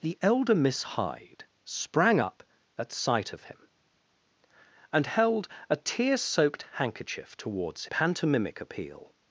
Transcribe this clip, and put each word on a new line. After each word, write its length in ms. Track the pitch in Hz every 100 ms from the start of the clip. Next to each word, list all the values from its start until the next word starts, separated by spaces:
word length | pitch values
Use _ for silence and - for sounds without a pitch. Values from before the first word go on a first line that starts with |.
The 160 | 160 -
elder 340 | 190 254 247
Miss 280 | 190 135 127
Hyde 600 | - - 90 60 - - - _
sprang 560 | - - - 156 202 190
up 260 | 95 _ - _ _ -
at 160 | 117
sight 400 | - - 117 95
of 100 | -
him 140 | - - _ _ _ _ _ _ _ _ _ _ - _ -
and 120 | 156
held 440 | 135 - 226 226 - - -
a 60 |
tear 420 | - - - 254 269
soaked 480 | - - 147 - -
handkerchief 600 | - 127 - - - -
towards 520 | - 113 98 85 -
pantomimic 760 | - - 165 180 160 135 92 -
appeal. 500 | - - 76 71 - _ _